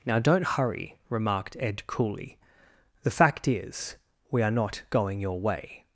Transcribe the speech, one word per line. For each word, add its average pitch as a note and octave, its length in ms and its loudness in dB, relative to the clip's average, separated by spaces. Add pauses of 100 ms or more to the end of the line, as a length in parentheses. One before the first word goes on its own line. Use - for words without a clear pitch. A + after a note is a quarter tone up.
"Now A2+ 140 2
don't D#3 280 4
hurry," - 500 -2 (140)
remarked G#2+ 500 -2
Ed G#2+ 260 -4
coolly. - 540 -4 (640)
"The - 80 0
fact - 360 4
is, - 500 -4 (340)
we B2 100 2
are G#2+ 80 4
not A2 400 0
going G2+ 300 0
your F#2+ 200 -2
way." F#2 460 -4 (100)